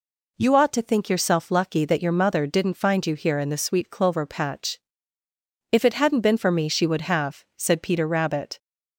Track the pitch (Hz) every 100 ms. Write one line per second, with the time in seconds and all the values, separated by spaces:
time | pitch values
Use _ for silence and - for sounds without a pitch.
0 | _ _ _ - 233 277 294 - 220 214
1 | - 185 - 170 - 180 190 170 151 156
2 | 170 175 196 170 147 185 190 175 196 190
3 | 170 151 170 147 143 147 - 185 - -
4 | 185 170 147 - 143 - - - _ _
5 | _ _ _ _ _ _ _ 226 247 247
6 | 294 285 208 220 185 175 156 - 160 160
7 | 160 165 143 - _ _ - 165 - 165
8 | 156 165 160 147 - - _ _ _